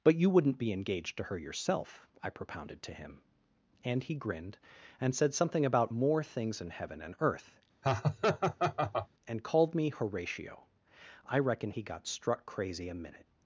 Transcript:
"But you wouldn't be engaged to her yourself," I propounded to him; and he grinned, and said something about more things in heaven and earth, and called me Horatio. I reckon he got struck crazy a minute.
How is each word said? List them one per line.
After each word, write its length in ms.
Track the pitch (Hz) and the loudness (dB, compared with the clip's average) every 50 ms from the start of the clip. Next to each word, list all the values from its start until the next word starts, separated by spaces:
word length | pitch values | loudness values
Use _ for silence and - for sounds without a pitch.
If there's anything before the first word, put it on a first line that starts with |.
| _ | _
"But 120 | 160 160 | 6 6
you 140 | 165 175 196 | 8 6 6
wouldn't 280 | 185 180 147 139 127 | 6 6 6 6 2
be 140 | - 117 113 | 2 0 -2
engaged 460 | 98 95 98 107 98 85 82 - - | 0 -2 -2 -2 -2 -2 -4 -6 -6
to 60 | - 98 | -6 -6
her 120 | - 101 | -4 -6
yourself," 680 | 87 76 73 - - - - 190 - - - - - - _ _ - - | -6 -6 -8 -10 -4 -2 0 0 0 -2 -8 -14 -20 -20 _ _ -8 -8
I 60 | 190 | -8
propounded 520 | - - - - - - - - - 76 - | -8 -8 -12 -10 -10 -10 -10 -12 -12 -12 -12
to 100 | - 82 | -14 -12
him; 280 | - 76 76 73 - _ _ _ _ _ _ _ _ _ _ _ _ - | -12 -14 -16 -16 -20 _ _ _ _ _ _ _ _ _ _ _ _ -4
and 200 | 123 123 131 131 | -2 -2 -2 -2
he 120 | - 160 | -4 -6
grinned, 420 | 143 - 110 87 80 82 95 - _ _ - - - - - - _ | -4 -4 -4 -4 -4 -8 -12 -14 _ _ -20 -20 -20 -20 -20 -6 _
and 160 | 131 131 127 | 0 0 2
said 180 | - 151 147 139 | 4 2 2 4
something 320 | - 175 160 - 165 143 | 2 0 2 2 2 2
about 260 | 131 131 123 117 - | 4 4 4 4 2
more 340 | 113 117 127 143 156 156 | 2 2 2 2 2 2
things 380 | 147 - - 127 113 113 107 - | 0 -4 -4 -4 -2 -2 -4 -4
in 100 | 90 85 | -8 -10
heaven 300 | - - - 78 78 76 | -8 -8 -8 -8 -8 -10
and 140 | 82 82 - - | -10 -12 -4 2
earth, 400 | 156 139 - - - - - _ _ _ _ _ - 139 - 104 - 147 - - - 220 - - 190 180 - _ 175 170 - - 147 107 - 120 101 _ _ _ _ - | 2 2 2 0 -10 -20 -20 _ _ _ _ _ 0 0 0 2 0 -2 0 2 2 2 2 2 0 0 2 _ -2 0 2 0 -2 0 -2 -4 -4 _ _ _ _ -6
and 140 | 117 110 | -6 -6
called 320 | - - - 160 165 160 165 | -2 2 4 4 4 4 2
me 160 | 165 151 151 | 0 0 0
Horatio. 760 | - - 120 104 101 90 87 - - - - - - - - _ _ _ _ _ - - - - - - - | -2 -2 -4 -2 -2 -4 -4 -6 -8 -8 -10 -12 -14 -18 -20 _ _ _ _ _ -20 -20 -20 -20 -20 -20 -6
I 120 | - 127 139 | 0 0 2
reckon 320 | 139 131 117 - - 104 | 2 2 0 0 -4 -4
he 140 | 95 113 | -4 -6
got 240 | 104 - 85 82 _ | -8 -8 -10 -10 _
struck 400 | - - - - - - - _ | -10 -10 -4 -2 -2 -2 -2 _
crazy 420 | - - - 98 92 87 90 90 90 | -10 -6 -4 -4 -4 -4 -6 -6 -6
a 60 | 87 | -8
minute. 320 | 87 82 71 - - - _ _ _ _ | -8 -10 -12 -14 -18 -20 _ _ _ _